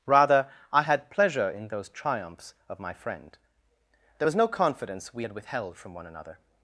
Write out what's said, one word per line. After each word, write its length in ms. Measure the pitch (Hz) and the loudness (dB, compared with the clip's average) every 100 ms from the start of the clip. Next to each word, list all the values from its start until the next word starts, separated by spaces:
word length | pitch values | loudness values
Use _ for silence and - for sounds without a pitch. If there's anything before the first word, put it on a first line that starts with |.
Rather, 420 | - 139 143 139 131 - _ | 6 6 8 6 4 -12 _
I 100 | 143 | 0
had 300 | 151 147 - | 2 -2 0
pleasure 380 | - 202 135 98 | 0 2 2 -2
in 200 | 101 107 | -4 -8
those 200 | 107 98 | -8 -10
triumphs 640 | - 151 120 85 85 - _ _ | -6 -4 -4 -6 -14 -20 _ _
of 100 | 98 | -10
my 140 | 95 | -10
friend. 440 | - 117 87 73 _ _ _ _ _ _ _ _ _ | -10 -10 -10 -14 _ _ _ _ _ _ _ _ _
There 80 | |
was 100 | 151 | 0
no 120 | 180 226 | 2 0
confidence 680 | 226 170 135 101 95 - | 2 0 0 -10 -10 -12
we 120 | 117 | -10
had 100 | 113 | -8
withheld 440 | 104 - 131 95 85 | -10 -8 -8 -8 -12
from 180 | 101 | -16
one 120 | 87 85 | -16 -14
another. 320 | 82 78 80 _ _ | -16 -16 -20 _ _